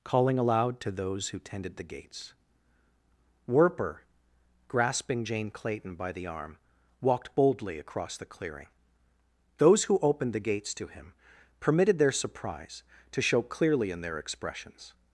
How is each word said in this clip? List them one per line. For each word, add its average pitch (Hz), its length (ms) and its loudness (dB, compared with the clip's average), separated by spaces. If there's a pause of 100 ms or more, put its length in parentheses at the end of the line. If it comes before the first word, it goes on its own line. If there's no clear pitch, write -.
Calling 131 360 4
aloud 120 400 2
to 107 120 -6
those 95 380 -6
who 95 100 -10
tended 95 380 -10
the 92 60 -10
gates, - 500 -14 (1120)
Werper, 123 580 2 (640)
grasping 120 580 0
Jane 107 260 -4
Clayton 107 440 -6
by 90 160 -6
the 90 140 -8
arm, 80 320 -10 (440)
walked 127 340 0
boldly 113 420 2
across 82 400 -8
the - 100 -14
clearing. 73 420 -12 (920)
Those 185 260 8
who 196 140 2
opened 143 340 0
the 110 80 -4
gates 104 360 -4
to 92 100 -10
him 78 260 -18 (480)
permitted 175 380 4
their 143 140 6
surprise - 680 -8 (300)
to - 80 -2
show 120 220 2
clearly 139 480 0
in 87 100 -6
their 85 180 -6
expressions. - 760 -12 (200)